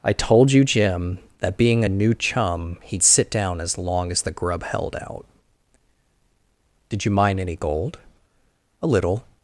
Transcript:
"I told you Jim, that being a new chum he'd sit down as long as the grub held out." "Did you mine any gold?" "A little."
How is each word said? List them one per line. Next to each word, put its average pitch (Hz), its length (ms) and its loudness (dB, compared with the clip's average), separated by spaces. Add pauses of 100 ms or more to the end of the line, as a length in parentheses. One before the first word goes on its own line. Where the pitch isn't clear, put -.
"I 104 100 0
told 123 380 6
you 135 120 6
Jim, 92 560 0 (220)
that 95 160 -4
being 117 260 4
a 101 40 0
new 101 260 2
chum 87 720 -4
he'd 92 200 -4
sit - 260 2
down 92 300 -2
as 85 180 -6
long 90 340 -4
as 85 100 -2
the 80 100 -6
grub 87 320 -4
held - 320 -6
out." - 300 -12 (1600)
"Did 104 160 -6
you 107 60 0
mine 101 260 2
any 87 180 -6
gold?" 82 420 -4 (840)
"A - 40 -4
little." 101 380 0 (200)